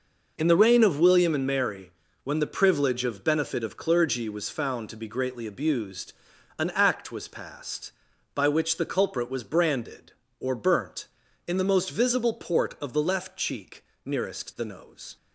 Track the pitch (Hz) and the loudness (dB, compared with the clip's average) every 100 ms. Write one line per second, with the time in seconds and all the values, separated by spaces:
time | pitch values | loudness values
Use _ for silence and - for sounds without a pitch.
0 | _ _ _ - 165 170 226 240 214 143 | _ _ _ 0 4 6 8 8 6 6
1 | 175 180 175 147 135 135 123 98 92 _ | 6 6 4 2 0 0 -2 -4 -14 _
2 | _ _ 127 156 151 - 190 151 139 120 | _ _ -4 -2 -2 2 2 4 0 0
3 | 123 101 - 156 139 127 113 - - 170 | -4 -2 0 0 -2 -4 -4 -6 2 2
4 | 160 123 110 104 - - 139 123 107 110 | 2 0 -4 -6 -8 -4 -4 -4 -8 -10
5 | 110 113 127 123 110 98 156 135 101 95 | -8 -4 -4 -4 -10 -4 -2 0 -4 -10
6 | - _ _ _ _ - 160 - 202 - | -14 _ _ _ _ -4 -4 2 2 0
7 | - 113 - - 87 71 - - - _ | -8 -10 -10 -14 -14 -14 -12 -12 -14 _
8 | _ _ _ - 147 151 160 - 165 185 | _ _ _ 0 2 2 -2 -4 -2 0
9 | 196 127 120 131 104 160 165 135 110 - | 0 0 -4 -6 -2 2 2 0 -4 -14
10 | - _ _ _ 127 120 180 147 92 - | -20 _ _ _ -4 0 2 2 0 -14
11 | - _ _ _ - 185 190 196 175 143 | -16 _ _ _ -6 -2 2 2 0 0
12 | 247 240 226 226 - 165 113 - 139 139 | 0 2 0 -4 0 0 0 -4 -4 0
13 | 151 185 - - - 123 90 - _ _ | 0 -2 -6 -8 -6 -6 -10 -20 _ _
14 | - 139 101 90 - - 113 90 - - | -6 -4 -4 -8 -14 -8 -8 -8 -18 -18
15 | - - _ | -18 -18 _